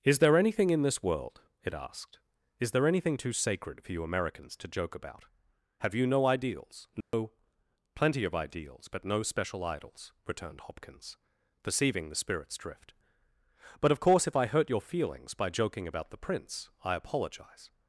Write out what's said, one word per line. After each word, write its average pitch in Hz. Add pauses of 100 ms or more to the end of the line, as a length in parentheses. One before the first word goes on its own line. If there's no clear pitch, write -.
"Is 139
there 151
anything 196
in 160
this 143
world," 76 (220)
it -
asked, - (400)
"is 120
there 131
anything 165
too 120
sacred -
for -
you 85
Americans 80
to -
joke 85
about? - (540)
Have 101
you 127
no 135
ideals, 127
no" 113 (640)
"Plenty 139
of 85
ideals 78
but -
no 104
special 107
idols," - (120)
returned -
Hopkins, - (460)
perceiving 98
the 76
spirit's 82
drift. - (880)
"But 147
of -
course, 180
if 147
I 127
hurt 151
your 110
feelings 120
by 95
joking 104
about 80
the -
Prince, - (120)
I 90
apologize. - (200)